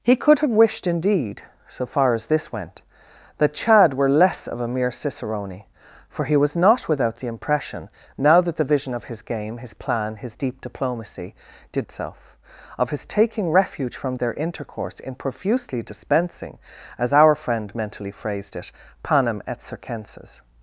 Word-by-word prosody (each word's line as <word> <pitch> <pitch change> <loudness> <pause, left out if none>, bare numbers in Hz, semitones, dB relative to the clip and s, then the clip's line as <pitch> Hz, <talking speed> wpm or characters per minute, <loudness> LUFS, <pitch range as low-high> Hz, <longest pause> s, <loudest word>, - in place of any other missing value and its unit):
He 245 +2 +6
could 300 +3 +5
have 300 - +1
wished 220 -3 +4
indeed, 170 - 0 0.2
so 125 - -5
far 130 -1 +2
as 110 - -3
this 155 0 0
went, 95 -6 -9 0.6
that 150 -1 +2
Chad 205 -2 +6
were 135 +1 +2
less 175 +7 +4
of - - -7
a 120 - -2
mere 125 +1 -1
cicerone; 110 -7 -2 0.5
for 150 - -4
he 150 +2 +1
was 145 +2 +3
not 200 +7 +4
without 130 -7 0
the 125 - -7
impression, 135 +6 -3 0.3
now 155 +6 +7
that 170 -2 -4
the 155 - +1
vision 140 -3 0
of 120 - -7
his 115 -2 -4
game, 115 0 -6
his 120 -2 -4
plan, 110 -1 -3
his 110 +1 -6
deep 130 -1 -4
diplomacy, 115 -8 -6 0.4
did - - -3
itself, - - -7 0.4
of 125 0 0
his 145 - +1
taking 215 -5 +1
refuge 155 -9 +1
from 130 -2 -4
their 120 -1 -2
intercourse 160 -1 -6
in 130 -1 -9
profusely 140 - -2
dispensing, 160 - -1 0.4
as 125 +4 -1
our 155 +1 +8
friend 115 -8 -4
mentally 105 -3 -6
phrased 100 -2 -4
it, 90 - -7 0.3
panem - - +1
et - - -7
circenses. 110 -3 -7
130 Hz, 170 wpm, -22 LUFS, 115-160 Hz, 0.6 s, our